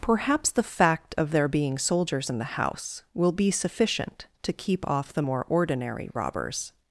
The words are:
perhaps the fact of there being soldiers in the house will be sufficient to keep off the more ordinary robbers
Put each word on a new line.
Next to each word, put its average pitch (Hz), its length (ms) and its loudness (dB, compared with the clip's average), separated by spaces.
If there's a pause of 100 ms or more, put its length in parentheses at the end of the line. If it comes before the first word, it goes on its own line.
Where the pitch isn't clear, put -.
perhaps 247 500 2
the 233 120 2
fact - 540 2
of 156 120 0
there 147 180 4
being 143 300 0
soldiers 165 540 0
in 123 80 -4
the - 180 -6
house - 480 -6 (100)
will 175 200 4
be 196 180 2
sufficient - 760 -2 (140)
to - 120 -4
keep - 340 -2
off 139 240 -2
the 156 100 -2
more 131 300 -2
ordinary 127 640 -2
robbers - 600 -6 (180)